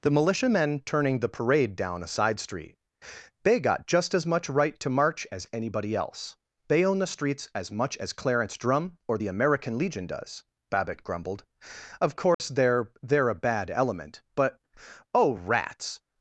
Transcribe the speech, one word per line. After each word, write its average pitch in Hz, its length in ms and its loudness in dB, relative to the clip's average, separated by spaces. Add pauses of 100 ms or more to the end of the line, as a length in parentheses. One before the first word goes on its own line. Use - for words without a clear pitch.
The 147 80 4
militiamen 156 680 2
turning 139 400 0
the 113 100 0
parade 120 460 2
down 90 260 -4
a 85 60 -8
side 110 320 0
street. - 360 -12 (680)
"They 226 160 4
got 120 260 0
just 175 300 2
as 170 100 0
much 165 240 -2
right 147 300 0
to 147 100 -4
march 143 420 0
as 95 220 -10
anybody 107 420 -4
else! - 420 -6 (320)
They 156 140 6
own 190 140 2
the 190 160 -2
streets 139 400 -4
as 92 160 -6
much 117 280 -2
as 98 140 -6
Clarence 120 460 -2
Drum 151 400 0 (100)
or 110 120 0
the 104 100 -2
American 117 500 0
Legion 120 300 -4
does!" - 380 -10 (260)
Babbitt 95 320 -2
grumbled. 90 420 -6 (560)
"Of 160 140 2
course, - 320 2
they're 123 460 2 (100)
they're 131 260 4
a 98 160 -2
bad 107 260 0
element, 92 520 -2 (140)
but 135 240 0 (520)
Oh, 175 220 4
rats!" 98 680 -2 (220)